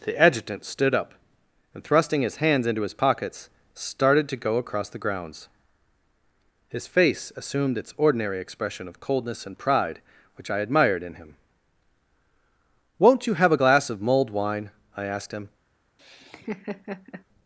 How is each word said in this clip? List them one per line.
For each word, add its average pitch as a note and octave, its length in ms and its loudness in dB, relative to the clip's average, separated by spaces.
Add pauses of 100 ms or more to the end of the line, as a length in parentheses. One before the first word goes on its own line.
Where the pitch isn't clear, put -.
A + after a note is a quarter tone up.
The G#2+ 140 -4
adjutant A#2+ 480 2
stood C3+ 300 0
up, G2 180 -2 (640)
and, G2+ 80 -14
thrusting D3+ 400 2
his A2 140 -2
hands C#3+ 280 2
into A2+ 160 0
his G2+ 140 -6
pockets, - 540 -2 (260)
started C#3 540 2
to C3+ 60 -6
go A2+ 220 -2
across G#2+ 320 -4
the A2+ 100 -14
grounds. F#2 480 -6 (1200)
His - 180 -10
face - 480 2
assumed C#3 420 -4
its - 200 -10
ordinary A2+ 420 0
expression G2 480 -8
of E2+ 120 -16
coldness A#2+ 460 -4
and G2 120 -12
pride, G#2+ 440 -2 (340)
which - 140 -14
I G2+ 100 -2
admired G#2+ 440 2
in F2 120 -12
him. D#2 200 -20 (1600)
"Won't A#3+ 300 6
you A3 80 0
have E3+ 160 4
a C#3+ 100 4
glass C3+ 320 4
of G#2 100 -6
mulled C3 300 2
wine?" G#2 400 -4 (260)
I G2+ 80 -6
asked G2+ 280 -6
him. G#2 160 -10 (2000)